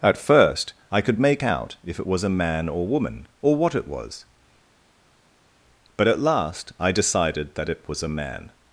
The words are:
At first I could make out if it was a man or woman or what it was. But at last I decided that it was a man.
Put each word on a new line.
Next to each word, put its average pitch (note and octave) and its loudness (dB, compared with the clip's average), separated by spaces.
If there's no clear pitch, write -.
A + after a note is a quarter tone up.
At G2+ 4
first G#2+ 4
I G#2 2
could A2 0
make C#3+ 2
out F2 -4
if F2 -8
it - -6
was F#2 0
a G2 0
man E2 0
or F2 -2
woman G#2 -4
or D3 4
what E3 0
it - -2
was. C2 -10
But G#2+ 4
at F2 2
last B2+ -2
I F#2 2
decided E2 0
that D#2+ -4
it - -6
was - -6
a E2 -4
man. C#2 -6